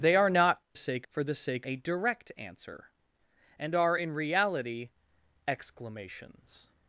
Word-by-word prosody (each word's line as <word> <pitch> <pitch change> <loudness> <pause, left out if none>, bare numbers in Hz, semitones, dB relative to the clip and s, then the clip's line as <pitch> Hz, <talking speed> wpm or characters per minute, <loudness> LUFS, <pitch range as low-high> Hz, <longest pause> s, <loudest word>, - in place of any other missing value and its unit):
They 165 +3 +7
are 195 0 +7
not 175 -1 +6
sake 125 -1 -4
for 150 - -3
the 150 +1 -2
sake 130 -1 -4
a 130 -1 -5
direct 180 - -2
answer, - - -13 0.7
and 150 +3 -6
are 170 0 +4
in 170 -2 -2
reality 150 -8 0 0.6
exclamations. 110 -6 -9
155 Hz, 130 wpm, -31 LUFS, 125-175 Hz, 0.7 s, They